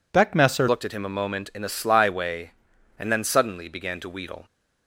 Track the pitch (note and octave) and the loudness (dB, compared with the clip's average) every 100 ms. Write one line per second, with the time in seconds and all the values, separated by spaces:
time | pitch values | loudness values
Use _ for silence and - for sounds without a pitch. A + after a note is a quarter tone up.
0 | _ F3 G#3 D#3+ C3+ - B2+ A#2+ G#2 G#2+ | _ 2 4 6 4 4 2 2 -2 -6
1 | G2 G2 G2+ G2 F#2+ G#2 G2+ - A2 A2 | -6 -4 -4 -4 -8 -10 -8 -6 2 4
2 | G#2 F2+ F2 E2+ F2 _ _ _ _ _ | 4 0 -6 -6 -12 _ _ _ _ _
3 | G#2+ A2 G#2+ C3+ A#2+ F2+ E2+ E2+ F#2 F2 | -4 -2 2 0 0 -6 -12 -8 -8 -8
4 | F#2+ F#2 F2 - - _ _ _ | -8 -10 -10 -12 -16 _ _ _